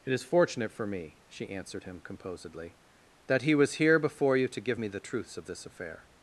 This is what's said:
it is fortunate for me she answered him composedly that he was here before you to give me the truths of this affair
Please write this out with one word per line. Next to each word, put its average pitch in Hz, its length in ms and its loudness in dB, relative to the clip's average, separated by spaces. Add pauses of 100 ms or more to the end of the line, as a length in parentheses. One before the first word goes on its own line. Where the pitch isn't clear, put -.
it 131 80 0
is 123 100 -2
fortunate 131 480 2
for 113 160 -6
me 87 400 -8
she - 220 -10
answered 98 340 -10
him 90 180 -12
composedly 87 760 -12 (500)
that 131 140 2
he 151 140 4
was 143 180 6
here 160 260 6
before 139 380 2
you 127 100 4
to - 140 -6
give 113 180 -2
me 113 100 -4
the 98 120 -6
truths - 380 -8
of 82 80 -12
this - 200 -10
affair - 440 -14 (140)